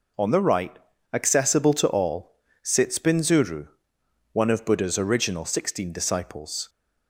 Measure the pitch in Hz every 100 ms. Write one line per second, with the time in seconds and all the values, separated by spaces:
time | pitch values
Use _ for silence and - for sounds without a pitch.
0 | _ - 104 170 185 90 90 - _ _
1 | _ 120 - 139 131 151 147 147 - 101
2 | 87 82 - _ _ _ - - - -
3 | 160 165 156 165 101 80 73 _ _ _
4 | _ _ _ 110 113 110 - 104 95 95
5 | 98 120 - 87 80 - - - 90 82
6 | - 92 - 73 78 - - _ _ _